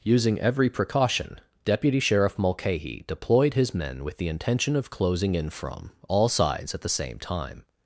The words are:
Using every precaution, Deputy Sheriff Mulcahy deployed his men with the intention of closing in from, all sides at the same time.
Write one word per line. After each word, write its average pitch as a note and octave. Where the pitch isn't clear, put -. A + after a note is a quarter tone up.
Using A2+
every C3
precaution, -
Deputy C3+
Sheriff G2+
Mulcahy F2
deployed C3+
his B2
men C#2
with C#2+
the F2
intention A#2+
of C#3
closing F2+
in D#2
from, -
all G#2
sides -
at -
the -
same B1+
time. C#2+